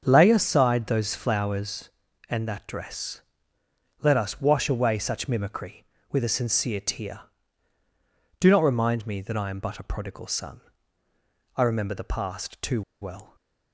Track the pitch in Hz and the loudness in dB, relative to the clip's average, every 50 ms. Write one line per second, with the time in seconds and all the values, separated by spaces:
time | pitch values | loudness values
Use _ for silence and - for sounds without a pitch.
0 | - 131 127 147 175 208 233 202 - - - 151 131 123 120 120 113 - 117 110 | 4 6 8 8 8 8 6 4 2 2 2 4 4 4 2 0 0 0 0 0
1 | 107 - - - - 123 110 104 104 101 101 98 101 101 - - - - _ _ | 0 -2 -6 -4 -2 0 0 0 0 0 -2 -4 -4 -6 -10 -12 -14 -20 _ _
2 | _ _ _ _ _ _ 123 113 113 110 104 - _ - - 90 - - - - | _ _ _ _ _ _ -4 -4 -4 -4 -6 -8 _ -10 -10 -10 -10 -10 -12 -12
3 | - - - - _ _ _ _ _ _ _ _ _ _ _ _ _ _ _ _ | -12 -12 -12 -16 _ _ _ _ _ _ _ _ _ _ _ _ _ _ _ _
4 | - 147 143 120 104 - - - 135 143 147 139 - - 135 117 123 117 110 104 | 2 4 4 4 2 -2 -6 0 2 2 4 4 2 -2 0 0 2 0 0 0
5 | - - 113 - - - 123 107 101 98 - - 92 95 - - _ _ _ _ | -2 -4 -6 -4 -2 -4 -2 -2 -2 -6 -6 -10 -12 -12 -14 -20 _ _ _ _
6 | _ _ - 139 117 113 - - 123 113 - - - 123 107 98 - - - - | _ _ -2 0 0 0 -2 -2 -2 -2 -2 -2 -2 -2 -4 -4 -4 -6 -8 -6
7 | 107 - - - - _ _ _ _ _ _ _ _ _ _ _ _ _ _ _ | -10 -10 -10 -12 -18 _ _ _ _ _ _ _ _ _ _ _ _ _ _ _
8 | _ _ _ _ _ _ _ _ - 185 196 185 160 143 123 117 113 117 117 113 | _ _ _ _ _ _ _ _ 6 8 8 8 6 4 2 4 2 2 0 -2
9 | 104 113 104 98 95 - 110 107 101 98 95 95 - 101 95 - - - - 107 | -4 -6 -6 -6 -6 -4 -4 -4 -4 -4 -6 -6 -6 -8 -8 -8 -8 -6 -6 -6
10 | 98 98 - - 90 - - - 98 73 - - _ _ _ _ _ _ _ _ | -6 -8 -10 -12 -10 -8 -8 -8 -8 -10 -14 -18 _ _ _ _ _ _ _ _
11 | _ _ _ _ _ _ _ _ _ _ _ - 127 117 113 110 104 98 101 - | _ _ _ _ _ _ _ _ _ _ _ 0 0 2 2 -2 -2 -4 -6 -8
12 | 113 _ - 123 104 95 92 - - - - _ - - 131 113 101 _ _ _ | -6 _ -4 -4 -4 -6 -6 -8 -12 -14 -12 _ -6 -4 -4 -4 -4 _ _ _
13 | 98 92 87 82 - - _ _ _ _ _ _ _ _ | -12 -12 -12 -14 -18 -20 _ _ _ _ _ _ _ _